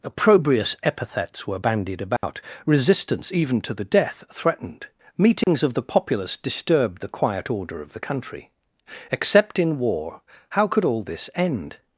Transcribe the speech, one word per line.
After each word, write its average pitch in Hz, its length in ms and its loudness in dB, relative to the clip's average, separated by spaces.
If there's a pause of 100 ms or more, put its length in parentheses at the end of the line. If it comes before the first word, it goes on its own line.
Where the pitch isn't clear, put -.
Opprobrious 143 760 4
epithets - 640 -4
were 98 140 -4
bandied 98 440 -2
about, 98 400 -4 (240)
resistance 139 680 2
even 131 300 0
to - 100 -6
the 104 120 -6
death 170 460 2
threatened; - 560 -4 (300)
meetings 185 440 4
of 135 120 0
the 120 100 -2
populace 104 540 -2
disturbed 123 640 -2
the 98 80 -8
quiet 104 420 -4
order 85 300 -6
of 73 100 -14
the - 80 -14
country; - 540 -8 (600)
except - 480 4
in 160 200 2
war, 90 420 -2 (300)
how 208 160 2
could 190 180 2
all 113 180 0
this - 340 -8
end? 143 400 -2 (220)